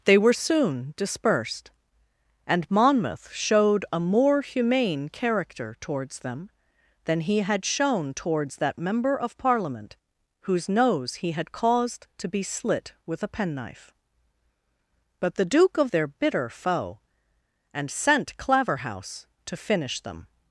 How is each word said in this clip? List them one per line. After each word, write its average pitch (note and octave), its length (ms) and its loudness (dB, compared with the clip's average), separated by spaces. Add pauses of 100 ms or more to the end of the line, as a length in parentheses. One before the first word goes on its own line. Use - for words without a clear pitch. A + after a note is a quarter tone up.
They G3+ 120 8
were A3 160 6
soon D3+ 640 0
dispersed; F#3+ 720 -2 (800)
and F3 240 0
Monmouth G#3 640 2
showed G#3 600 2
a E3 60 0
more B3 420 4
humane A#3 680 0
character E3 720 -4
towards C3+ 400 -6
them, C3+ 300 -8 (560)
than D#3+ 160 0
he G#3 180 0
had G3+ 260 0
shown G#3 480 0
towards D3+ 420 -2
that C#3+ 240 -2
Member A#3 400 -2
of A#3+ 180 -6
Parliament E3+ 580 -2 (460)
whose F3+ 260 -2
nose G3 480 2
he E3+ 180 -4
had D#3 180 -6
caused A#3+ 560 0 (100)
to - 100 -8
be G3 140 -4
slit - 520 -4 (120)
with E3 160 -6
a D#3 60 -4
penknife. C#3 680 -6 (1300)
But F3+ 160 -2
the G3 100 2
Duke D4+ 320 4
of C#4 140 2
Their D#3 180 0
bitter D3+ 440 -2
foe, A#2+ 480 -4 (760)
and C#3+ 180 -6
sent - 460 0
Claverhouse C3+ 880 -2 (220)
to F3+ 100 -10
finish E3 440 -4
them. E2+ 260 -14 (240)